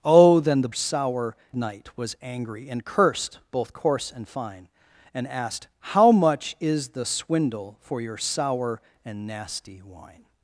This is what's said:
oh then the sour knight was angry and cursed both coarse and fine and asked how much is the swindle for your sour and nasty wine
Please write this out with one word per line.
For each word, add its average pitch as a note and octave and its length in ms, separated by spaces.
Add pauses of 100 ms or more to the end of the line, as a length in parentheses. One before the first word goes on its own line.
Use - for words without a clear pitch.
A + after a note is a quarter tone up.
oh E3+ 360
then C#3+ 220
the B2 100
sour B2 640 (200)
knight G#2+ 400
was A#2 260
angry B2 480
and A#2+ 140
cursed - 560 (120)
both B2 220
coarse - 380
and A2 160
fine G2 400 (460)
and B2+ 140
asked B2+ 400 (120)
how A3 320
much D#3+ 480
is D3+ 300
the B2 160
swindle A2 760
for B2 200
your A2+ 160
sour B2+ 640 (240)
and G#2 220
nasty G#2 540
wine F#2+ 440 (180)